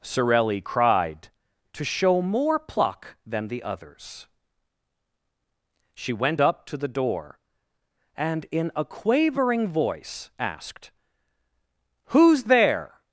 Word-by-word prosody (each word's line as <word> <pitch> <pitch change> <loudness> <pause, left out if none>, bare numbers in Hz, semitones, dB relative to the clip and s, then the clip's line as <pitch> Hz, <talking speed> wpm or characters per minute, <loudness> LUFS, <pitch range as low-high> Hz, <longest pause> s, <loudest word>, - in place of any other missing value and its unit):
Sorelli 115 -5 +1
cried 95 -11 +1 0.4
to 150 - -8
show 180 +4 +2
more 265 +12 0
pluck 310 - -3
than 110 -2 -5
the 120 +2 -8
others. - - -12 1.7
She 125 - -6
went 135 +7 0
up 145 +4 +2
to 150 - -8
the 145 +1 -4
door 130 -2 -5 0.8
and, 160 +1 -4
in 165 +1 -2
a 150 - -2
quavering 250 -2 +1
voice, 160 -4 -4
asked: - - -8 1.1
"Who's 305 -1 +6
there?" 250 +1 +3
160 Hz, 105 wpm, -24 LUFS, -, 1.7 s, Who's